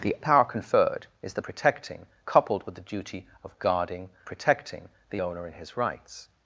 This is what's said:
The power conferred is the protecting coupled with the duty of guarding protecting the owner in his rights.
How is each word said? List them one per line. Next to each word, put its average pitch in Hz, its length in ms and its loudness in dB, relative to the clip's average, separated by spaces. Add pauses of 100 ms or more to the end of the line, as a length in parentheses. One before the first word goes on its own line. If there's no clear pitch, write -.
The 101 160 0
power 143 260 6
conferred - 600 2 (160)
is 95 120 -10
the - 80 -4
protecting - 640 -2 (200)
coupled 113 380 4
with 92 100 -12
the 92 80 -14
duty 92 440 -10 (160)
of - 180 -18
guarding 90 500 0 (140)
protecting - 640 -2 (220)
the 101 120 -4
owner 87 280 -4
in 82 60 -12
his 82 220 -16
rights. - 540 -6 (160)